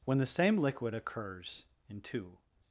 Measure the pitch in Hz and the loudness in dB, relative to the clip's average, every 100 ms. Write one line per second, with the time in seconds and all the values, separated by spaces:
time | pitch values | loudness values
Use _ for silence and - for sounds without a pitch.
0 | - 135 131 - 185 214 143 - 117 110 | 2 2 2 4 4 6 2 0 -4 -4
1 | - 113 101 92 87 - - _ - 104 | -6 -6 -6 -10 -12 -14 -18 _ -14 -14
2 | - 123 90 90 _ _ _ | -6 -6 -6 -16 _ _ _